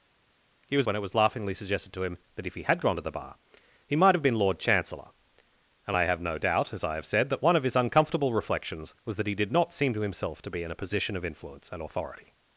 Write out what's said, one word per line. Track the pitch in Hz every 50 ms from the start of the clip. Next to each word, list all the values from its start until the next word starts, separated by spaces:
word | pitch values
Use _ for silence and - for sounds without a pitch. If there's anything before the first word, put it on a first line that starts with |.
| _ _ _ _ _ _ _ _ _ _ _ _ _
He | _ 139
was | 139 123
when | 110 98
it | 107
was | 101 92 -
laughingly | 113 107 107 - 120 107 98 95
suggested | - 104 92 101 92 - 95 -
to | - 92
him | 90 87 - _ _ _
that | - -
if | 85 -
he | 90
had | 80 - 160 175
gone | - 117 90
to | 82
the | 76 80
Bar | 76 73 69 67 - _ _ _ - - _ _ _ _ _
he | _ 143
might | 156 180 196 180
have | 170
been | 139 135 117 110
Lord | 101 95 90 -
Chancellor; | - 120 107 92 85 - - 71 - - _ _ _ _ _ _ _ _ _ _ _ _ _ _ _
and | - 101
I | 90 87
have | 87 90 82
no | 87 85 80
doubt, | 76 - 92 85 98 143 - -
as | 92 -
I | 80 78
have | 78 -
said, | - - 107 123 139
that | 139 -
one | - 160 180
of | 160
his | 127 127 -
uncomfortable | 127 123 117 - 151 156 - - 156 143 131 117
reflections | 107 - - 98 80 - - 92 80 78 - - _ _
was | 120 101
that | 95 104
he | 104 101
did | 92 104 98
not | 123 170 170 -
seem | - - 143 135 110
to | 107
himself | 107 101 95 - - 85 82 -
to | - 104
be | 92 87
in | 85 82
a | 82
position | - 101 85 101 98 - - 104
of | 90 90
influence | 85 76 - - 73 69 71 - -
and | - 82
authority. | 80 78 - 92 82 69 - - - - _ _ _ _ _